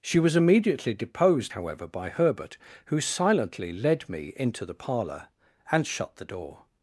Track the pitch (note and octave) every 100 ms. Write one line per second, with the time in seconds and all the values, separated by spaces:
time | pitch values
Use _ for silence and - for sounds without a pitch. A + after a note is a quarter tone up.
0 | - E3+ E3 E3 E3+ A3 G#3 C#3 - G2+
1 | A2 - F#3 D#3 G#2 F#2+ F2 D2+ D#2+ F#2
2 | F2+ - E3 A2+ - - - - - D3+
3 | - - F3+ G#3 G2 - F2 F2 C#3 D#3+
4 | - E2 D2+ - B2+ - F2+ - - A#2+
5 | F2 D2 - _ _ _ - D#3+ - -
6 | - - - F#2 D2 C#2 _ _